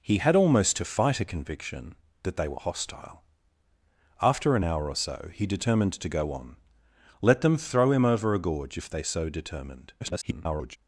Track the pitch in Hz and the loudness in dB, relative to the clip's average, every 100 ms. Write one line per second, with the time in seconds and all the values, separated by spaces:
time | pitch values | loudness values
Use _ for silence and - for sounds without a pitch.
0 | - 104 147 185 185 120 95 - 85 - | 2 2 4 6 6 6 4 0 -4 0
1 | 127 135 - 85 71 73 - 69 - - | 0 0 -4 -4 -6 -10 -10 -12 -12 -18
2 | _ _ 95 - 76 67 - - - 67 | _ _ -6 -4 -4 -4 -6 -6 -10 -12
3 | 67 - _ _ _ _ _ _ _ _ | -18 -20 _ _ _ _ _ _ _ _
4 | _ _ 110 139 151 123 85 80 73 69 | _ _ 2 2 2 2 2 0 -2 -4
5 | - 67 - - 101 98 123 113 101 - | -6 -8 -12 -6 -2 0 2 4 2 0
6 | 85 80 76 67 62 - _ _ _ _ | -4 -2 -2 -6 -12 -20 _ _ _ _
7 | _ _ 143 156 160 160 - 123 127 139 | _ _ 4 4 4 0 0 2 4 6
8 | 123 113 110 101 87 76 69 - - 82 | 4 4 2 0 0 -4 -6 -10 -8 -6
9 | - 82 80 78 - 78 67 65 - _ | -4 -4 -4 -6 -8 -10 -10 -14 -20 _
10 | - 87 - - 82 76 71 - | -8 -6 -6 -6 -4 -4 -6 -14